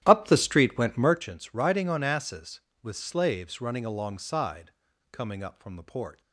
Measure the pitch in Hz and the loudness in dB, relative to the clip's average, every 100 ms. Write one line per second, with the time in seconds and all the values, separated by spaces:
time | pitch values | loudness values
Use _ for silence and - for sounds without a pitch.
0 | - 214 - 151 - 156 127 - 117 - | 8 6 8 4 6 4 4 2 -2 2
1 | 135 170 - 85 - 110 156 196 180 160 | 2 2 -4 -12 -10 -2 0 0 -2 -2
2 | 139 147 - 82 - - _ _ 113 101 | -2 -4 -6 -14 -16 -20 _ _ -12 -10
3 | - 175 175 95 87 - 120 123 113 107 | -6 0 0 -2 -8 -8 -6 -4 -4 -4
4 | 104 98 - 160 113 78 82 _ _ _ | -6 -8 -6 -4 -4 -8 -18 _ _ _
5 | _ - 113 98 95 _ 107 90 - 131 | _ -10 -8 -8 -10 _ -16 -16 -12 -10
6 | 95 - _ | -10 -14 _